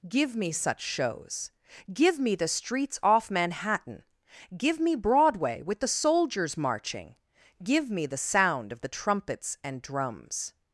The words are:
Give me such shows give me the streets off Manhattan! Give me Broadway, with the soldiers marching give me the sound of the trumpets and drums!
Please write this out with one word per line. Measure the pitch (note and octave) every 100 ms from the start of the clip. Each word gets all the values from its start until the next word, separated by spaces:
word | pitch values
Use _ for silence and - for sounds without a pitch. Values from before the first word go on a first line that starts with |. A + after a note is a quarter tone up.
| F3
Give | A#3+ D4
me | A3+ F3+
such | D#3+ - A2+
shows | - - B2+ - - - - _ _ - -
give | F#3 E4+ D#4+
me | B3
the | F#3 E3
streets | - - B3+ C#4 -
off | G3 A3 -
Manhattan! | F#3+ F3 E3 G#3 G#3 - G#2 _ _ _ - - F3+
Give | C#4 D#4+
me | E4
Broadway, | D4+ G#3 C4 D#4 G#3 C#3 A#2
with | D#3 G#3
the | F3
soldiers | - D4+ E4 E4 G3+ E3 -
marching | C#3 A2 - G#2 E2 - _ _ _ _
give | F#3 D4+ C4+
me | G3 D3
the | C3+
sound | - G3+ F#3+ C#3 G#2
of | A#2
the | C3+
trumpets | - - G3+ - A#2+ - -
and | C#3 C3
drums! | - C#3 C3 F#2 A#1 - - _ _